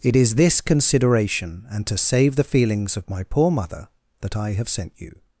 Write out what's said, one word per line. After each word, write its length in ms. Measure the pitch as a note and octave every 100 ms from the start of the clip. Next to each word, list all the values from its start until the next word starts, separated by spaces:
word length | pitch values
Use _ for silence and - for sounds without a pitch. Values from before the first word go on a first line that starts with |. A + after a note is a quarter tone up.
It 140 | B2
is 180 | B2+ A#2
this 260 | A2 E3+ -
consideration, 1040 | - D3+ - C3+ B2 A#2 G#2 - F2+ E2+ A#2
and 160 | G#2
to 120 | G2+ G2+
save 380 | - B2+ C#3
the 80 | C3+
feelings 540 | - C3+ A2+ G#2 G2+ -
of 120 | F#2
my 140 | F#2+
poor 280 | F#2+ - E3+
mother, 380 | D3+ E2+ - - _ _ _
that 140 | G2
I 180 | G#2+ G#2
have 140 | G2+ A#2
sent 260 | - F2 _
you. 240 | E2 - _ _